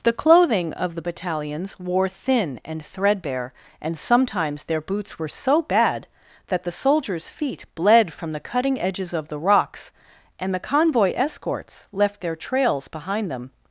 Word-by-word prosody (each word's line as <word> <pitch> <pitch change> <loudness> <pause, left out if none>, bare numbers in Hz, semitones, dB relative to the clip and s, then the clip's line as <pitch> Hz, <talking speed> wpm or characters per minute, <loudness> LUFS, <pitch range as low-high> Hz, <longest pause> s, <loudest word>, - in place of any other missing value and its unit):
The 235 - +4
clothing 245 - +5
of 180 -2 -4
the 165 - -5
battalions 165 +1 -5
wore 185 +1 0
thin 190 - -1
and 160 -1 -7
threadbare, 155 -10 -1 0.3
and 160 +2 -4
sometimes 175 - +1
their 160 -1 -2
boots 200 +4 -5
were 160 - -3
so 275 - +2
bad 315 - +2 0.4
that 180 -2 -1
the 175 - -3
soldiers' 215 - 0
feet 290 -4 -5
bled 210 +2 +6
from 160 +1 -8
the 150 - -5
cutting 255 - -1
edges 185 -1 -3
of 155 -3 -3
the 150 -1 -6
rocks, 200 +6 +2 0.5
and 185 0 -2
the 185 - -5
convoy 285 - +3
escorts 275 +5 -3
left 205 0 0
their 170 -2 -3
trails 240 - 0
behind 195 +6 -4
them. 130 -1 -7
185 Hz, 160 wpm, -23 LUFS, 160-230 Hz, 0.5 s, bled